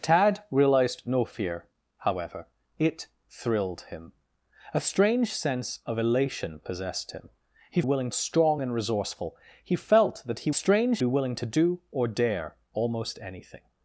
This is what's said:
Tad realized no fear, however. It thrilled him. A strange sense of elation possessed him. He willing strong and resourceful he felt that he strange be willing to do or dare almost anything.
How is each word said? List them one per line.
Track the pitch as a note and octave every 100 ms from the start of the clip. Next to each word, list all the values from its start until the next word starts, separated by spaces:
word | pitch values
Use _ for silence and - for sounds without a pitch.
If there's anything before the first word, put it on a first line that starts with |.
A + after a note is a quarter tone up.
Tad | - E3+ G#3 F#3+ _
realized | C3+ C#3 C3+ B2+ -
no | - B2+
fear, | A#2 - F#2 F2 _ _ _ _
however. | - F#2 E2+ F2+ - _ _ _
It | D#3+ D#3+ - _ _
thrilled | - A#2+ A2 F#2+ F2 -
him. | E2 E2 _ _ _ _ _ -
A | D#3+
strange | - - G#3 A#3+ A#3
sense | - D3 B2+ A#2 -
of | - A2+
elation | A2+ B2 C3+ - F2 D#2
possessed | - F2+ F#2 - -
him. | - - _ _ _ _
He | F3
willing | C3 C3+ B2
strong | - - E3 D#3+ D3+
and | B2+
resourceful | A#2 G#2+ G#2+ F#2+ - E2+ _ - -
he | - F3
felt | - A3 F3+ -
that | A#2+ A#2
he | D3+
strange | C#3+ - G#3 A#3+ A#3+
be |
willing | B2 C#3 C3
to | A#2+
do | A#2 D#3 E3+ F3+ _
or | C#3 A#2
dare | G#2+ A#2+ F#2+ D#2 _ _
almost | - A#2 A#2 A2 -
anything. | G2 F#2 - - _ _